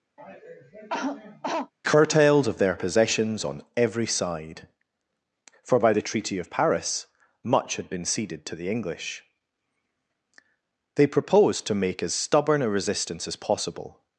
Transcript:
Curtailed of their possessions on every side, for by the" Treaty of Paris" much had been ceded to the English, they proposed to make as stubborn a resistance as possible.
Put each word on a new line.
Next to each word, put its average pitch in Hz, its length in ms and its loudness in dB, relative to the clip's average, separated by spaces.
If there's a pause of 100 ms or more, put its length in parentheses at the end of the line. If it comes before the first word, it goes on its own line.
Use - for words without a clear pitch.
(1900)
Curtailed 147 640 6
of 98 100 -4
their 95 160 4
possessions 110 720 0
on 73 180 -6 (140)
every 117 300 0
side, 82 640 -6 (960)
for 127 120 4
by 113 140 6
the" 107 100 4 (100)
Treaty 104 280 -4
of 85 100 -6
Paris" 123 600 -2 (360)
much 120 320 0
had 95 140 -10
been 90 140 -6
ceded 85 420 -6
to - 80 -10
the 87 160 -6
English, 101 540 -6 (1700)
they 143 140 6
proposed 147 580 2
to 107 80 -2
make 92 260 0
as 87 140 -4
stubborn 147 480 2
a 123 80 0
resistance 95 580 -4
as 85 100 -8
possible. - 680 -6 (160)